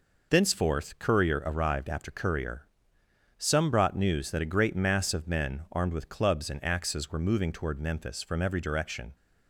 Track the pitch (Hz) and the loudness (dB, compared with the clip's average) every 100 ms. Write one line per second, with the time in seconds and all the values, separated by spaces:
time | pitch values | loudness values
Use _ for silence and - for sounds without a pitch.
0 | _ _ _ 165 196 - 85 71 - - | _ _ _ 4 4 2 2 0 -4 -6
1 | - 110 85 71 78 76 80 69 67 76 | 2 4 4 2 0 0 0 0 -2 -8
2 | - - 98 76 62 62 - _ _ _ | -8 -4 -2 -2 -4 -8 -16 _ _ _
3 | _ _ _ _ - 147 165 117 95 - | _ _ _ _ 2 2 4 4 4 2
4 | 98 78 - 82 80 95 110 92 95 98 | 2 0 -2 -4 0 2 2 2 0 0
5 | 92 85 78 82 69 69 80 87 90 82 | 0 -4 -2 -2 -2 -6 -6 -2 -2 -2
6 | - - 104 80 - 71 80 87 - 76 | -8 0 0 2 -2 -4 -2 -2 -2 -6
7 | 71 80 87 110 87 76 82 71 78 82 | -4 -2 0 2 0 -2 -6 -4 -4 -4
8 | - - - 82 92 92 80 78 78 - | -6 -10 -6 -2 0 -2 -2 -2 -4 -8
9 | 60 - _ _ | -12 -16 _ _